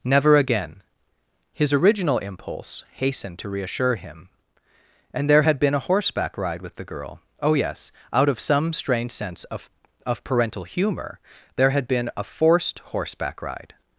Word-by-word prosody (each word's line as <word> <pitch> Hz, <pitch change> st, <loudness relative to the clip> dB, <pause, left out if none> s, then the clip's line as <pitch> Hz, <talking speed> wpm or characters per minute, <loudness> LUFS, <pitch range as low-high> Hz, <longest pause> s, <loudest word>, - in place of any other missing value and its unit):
"Never 140 Hz, +4 st, +6 dB
again!" 120 Hz, -9 st, +1 dB, 0.7 s
his 150 Hz, -1 st, +1 dB
original 175 Hz, -, +4 dB
impulse 100 Hz, -2 st, -6 dB
hastened 130 Hz, -9 st, -2 dB
to 100 Hz, -, -7 dB
reassure 100 Hz, +6 st, -1 dB
him. 80 Hz, -6 st, -15 dB, 0.8 s
And 145 Hz, -, -2 dB
there 150 Hz, +1 st, +8 dB
had 150 Hz, -3 st, +3 dB
been 145 Hz, -1 st, +3 dB
a 140 Hz, -, +2 dB
horseback 185 Hz, -, 0 dB
ride 90 Hz, -2 st, -4 dB
with 90 Hz, -, -12 dB
the -, -, -9 dB
girl. -, -, -10 dB, 0.2 s
Oh, 150 Hz, +1 st, +3 dB
yes 145 Hz, -, -1 dB, 0.2 s
out 135 Hz, +3 st, +5 dB
of 130 Hz, -, -1 dB
some 150 Hz, +3 st, +2 dB
strange 120 Hz, -5 st, 0 dB
sense 90 Hz, -5 st, 0 dB
of -, -, -10 dB, 0.4 s
of 120 Hz, -2 st, -3 dB
parental 115 Hz, -7 st, 0 dB
humor 185 Hz, -, -3 dB, 0.4 s
there 135 Hz, +2 st, +5 dB
had 140 Hz, -2 st, 0 dB
been 120 Hz, -1 st, 0 dB
a 100 Hz, -, -4 dB
forced 165 Hz, -, +3 dB
horseback -, -, -6 dB
ride. -, -, -9 dB
130 Hz, 160 wpm, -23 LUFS, 105-150 Hz, 0.8 s, there